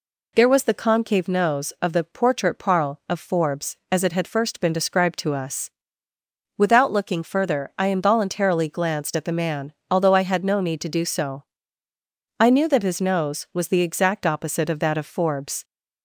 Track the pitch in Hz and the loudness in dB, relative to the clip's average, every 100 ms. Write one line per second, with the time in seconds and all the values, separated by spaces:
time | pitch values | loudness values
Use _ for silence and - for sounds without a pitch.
0 | _ _ _ - 247 269 - 208 226 226 | _ _ _ 2 4 4 2 -2 0 0
1 | 226 196 175 180 175 143 147 - 175 165 | 2 -2 0 -2 0 -2 -6 -4 -2 -2
2 | 160 - 240 247 185 - - 180 143 143 | -4 0 0 2 -2 -2 0 0 0 -6
3 | - 175 - 180 156 139 - - _ 180 | -8 -8 -2 0 0 -2 -8 -12 _ -2
4 | 185 170 165 226 233 - 170 160 - 185 | 0 -2 -2 -2 -4 -2 -2 -2 -2 0
5 | 180 - 160 139 135 - - _ _ _ | 0 -2 -4 -4 -6 -10 -10 _ _ _
6 | _ _ _ _ _ - 202 233 - 202 | _ _ _ _ _ 0 4 4 4 0
7 | - 170 165 196 185 147 139 - 196 190 | -2 -6 -2 -2 -2 -4 -6 -4 -2 2
8 | 196 226 190 - 196 165 156 - 170 151 | 2 2 0 0 0 2 -2 -2 -2 -2
9 | 147 160 156 165 165 147 139 _ _ 185 | -4 -4 -2 -2 -2 -4 -8 _ _ 2
10 | 190 190 185 185 190 202 180 160 165 165 | 6 4 2 -2 0 0 0 -4 -2 -2
11 | 170 - 143 135 _ _ _ _ _ _ | -2 -4 -4 -6 _ _ _ _ _ _
12 | _ _ _ _ 233 262 311 269 190 175 | _ _ _ _ 4 6 4 2 2 -2
13 | 185 185 147 147 - 175 170 180 175 - | 0 0 0 -4 -6 -6 0 0 0 0
14 | 190 208 170 151 156 - 160 156 160 151 | 0 0 -2 -2 -4 -2 -2 0 0 -2
15 | 147 - 165 143 139 - - _ _ _ | -4 -4 -2 -2 -8 -12 -12 _ _ _